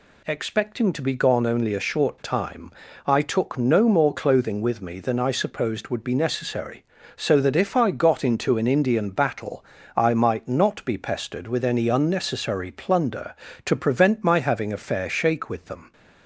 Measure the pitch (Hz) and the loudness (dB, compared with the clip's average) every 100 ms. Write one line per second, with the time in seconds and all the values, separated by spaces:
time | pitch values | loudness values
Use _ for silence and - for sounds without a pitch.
0 | _ _ - 151 - 220 208 - 214 151 | _ _ -8 -6 -2 -4 -4 -2 -2 0
1 | 131 131 135 123 117 120 113 98 - 151 | -4 2 2 4 2 0 0 -2 -4 0
2 | 139 - - 123 87 - - - - - | -2 -2 -6 -4 -4 -10 -18 -18 -20 -8
3 | - 139 147 190 - - 123 165 233 190 | 0 0 2 -2 -2 -2 2 4 4 4
4 | 151 139 147 131 113 104 117 113 92 90 | 2 2 2 2 2 -2 -2 -4 -8 -6
5 | 107 123 127 123 139 - 117 110 - 117 | -4 0 0 -2 -6 -2 -2 -4 -6 -6
6 | 123 127 160 - - - 78 - _ _ | -2 0 0 -2 -6 -8 -8 -14 _ _
7 | - - - 147 139 143 202 254 220 131 | -20 -10 2 4 4 2 0 2 2 4
8 | 165 147 127 113 - 113 117 143 131 113 | 2 2 0 0 2 2 4 2 2 0
9 | 104 92 139 - 104 - - - - - | 0 0 -2 -2 -12 -12 -16 -20 -6 0
10 | 117 117 117 110 - 131 208 - - 98 | 2 4 2 2 -2 2 2 0 -6 -4
11 | - 101 - - 101 123 123 120 117 123 | -4 -6 -6 -10 -4 -2 0 0 2 2
12 | 151 180 - 123 - 98 92 - - 185 | 0 -2 -4 -6 -4 -6 -6 -10 0 0
13 | 139 - - - - - - 131 151 123 | 0 -6 -12 -16 -20 -14 -4 0 0 4
14 | 185 220 180 170 135 113 104 104 - 101 | 4 4 2 2 2 -2 -2 -6 -4 -4
15 | 90 - 160 160 - 90 - 85 - _ | -2 0 0 -2 -6 -10 -8 -14 -14 _
16 | _ _ | _ _